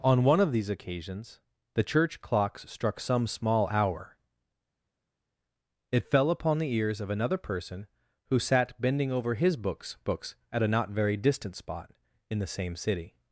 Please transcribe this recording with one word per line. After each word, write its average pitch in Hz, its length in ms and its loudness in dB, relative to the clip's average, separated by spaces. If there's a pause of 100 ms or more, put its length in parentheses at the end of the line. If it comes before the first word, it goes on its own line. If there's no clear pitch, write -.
On 127 200 6
one 147 160 6
of 185 120 4
these 107 180 0
occasions 92 720 -8 (340)
the 113 80 4
church - 380 0
clocks - 480 0
struck - 300 -4
some 120 280 0
small 110 420 0
hour. 98 480 -2 (1700)
It 123 140 2
fell 139 240 4
upon 156 300 0
the 156 120 -4
ears 110 300 0
of 98 80 -6
another 113 280 0
person 95 500 -8 (380)
who 127 140 2
sat 127 400 0
bending 135 320 0
over 120 240 -2
his 165 200 2
books 101 480 -6
books - 320 -4 (160)
at 113 120 0
a 107 40 2
not 107 220 0
very 104 280 0
distant 104 380 -2
spot - 400 -10 (360)
in 107 80 -2
the 95 80 -2
same 87 300 -4
city. 90 400 -4 (140)